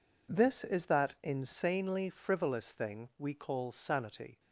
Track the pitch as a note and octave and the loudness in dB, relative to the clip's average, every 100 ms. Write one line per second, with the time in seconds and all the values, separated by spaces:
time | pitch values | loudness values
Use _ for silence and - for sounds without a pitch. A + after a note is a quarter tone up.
0 | _ _ - F3 B3 - - F#3 - D3 | _ _ -4 4 4 4 -2 -2 4 4
1 | C#3+ - - C#3 C3 - F3 F#3 F#3+ F#3+ | 4 -2 -4 -2 -2 0 0 0 0 -2
2 | F#3+ - - F#3+ E3+ A#2+ - - A2 G#2 | -2 -6 0 2 2 0 -4 -6 -6 -6
3 | A#2 _ C#3+ D3 - C3+ B2 - - C#3+ | -12 _ -6 -4 -4 -2 -4 -6 -2 0
4 | A2 - A#2 A#2 _ | -2 -10 -14 -14 _